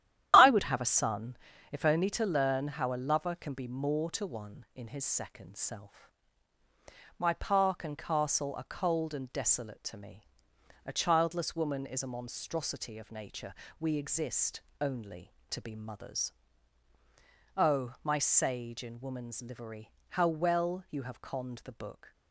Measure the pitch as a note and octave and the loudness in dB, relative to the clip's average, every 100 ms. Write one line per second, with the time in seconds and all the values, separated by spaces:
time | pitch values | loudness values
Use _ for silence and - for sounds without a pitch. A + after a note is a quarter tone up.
0 | _ _ _ A3+ C4 A3+ - C3 A#2+ - | _ _ _ 12 12 8 2 0 2 2
1 | A#2+ G#2 A2+ B2 - - - C3+ D#3 D#3+ | 2 -2 -6 -12 -20 -20 -12 0 2 4
2 | G3 - G#3+ D3+ C3+ C3+ C#3+ C#3+ C3 B2+ | 2 0 2 4 4 2 -2 -2 -2 -2
3 | C3 D#3 F3+ E3+ D3+ C3+ B2 B2+ C#3+ D3+ | 0 0 0 -6 -8 -6 -6 -2 0 0
4 | E3 - F#3+ A2+ G#2 C#3+ - - A2+ D3 | -2 -4 -6 -6 -8 -14 -16 -14 -10 -6
5 | - - - - G#2 G#2 - G#2 G#2 - | -4 -4 -6 -12 -16 -8 -8 -8 -14 -20
6 | - _ _ _ _ _ _ _ - - | -20 _ _ _ _ _ _ _ -20 -20
7 | - _ F3 E3 - G3 F#3+ F3+ D#3 D3 | -20 _ -2 0 2 4 4 2 -6 -8
8 | - D#3 D3+ - C#3 - - - F3+ E3 | 0 0 2 0 -2 -6 -10 -2 2 2
9 | D#3+ C#3 B2+ D3 A2+ - A2 G2+ - G#2 | 0 -4 -6 -2 0 0 -2 -10 -12 -10
10 | G2+ G2 _ _ _ _ _ - - - | -14 -16 _ _ _ _ _ -14 -6 -2
11 | - E3 E3 F3 D#3+ E3 D#3 C#3 C3+ C3 | 4 4 4 0 -4 -2 -2 -2 -4 -4
12 | C3 B2 A#2+ - - E3 - D#3 - A2 | -4 -6 -4 -4 -2 -2 -2 -4 -8 -10
13 | G#2+ A2 G2+ - G2+ - - - D#3+ D3+ | -10 -10 -10 -10 -12 -12 -20 -4 0 0
14 | C#3+ - C#3 - - - _ _ C#3+ B2+ | -2 -2 -2 -2 -2 -6 _ _ -2 -2
15 | G#2 F2+ F#2 _ _ - A2+ A2 G#2+ G#2+ | -8 -12 -16 _ _ -10 -8 -10 -10 -10
16 | - - - _ _ _ _ _ _ _ | -8 -6 -6 _ _ _ _ _ _ _
17 | _ _ _ _ _ - E3 C#3 B2 - | _ _ _ _ _ 2 4 4 -2 -6
18 | D#3 D3 - - C#3+ B2+ A#2+ A#2 A#2+ A#2 | -2 0 4 4 2 -2 -8 -10 -10 -8
19 | C3 B2+ A#2+ - A#2+ B2+ A2+ A2 A2+ _ | -8 -8 -8 -10 -10 -10 -10 -12 -14 _
20 | _ - F3 D#3 E3+ E3+ F3 F#3 - D3 | _ 2 2 4 2 2 0 -4 -6 -6
21 | B2+ C3 - C3+ B2+ A#2 - A#2+ G#2 - | -6 -10 -8 -6 -6 -8 -12 -10 -12 -12
22 | - _ _ | -20 _ _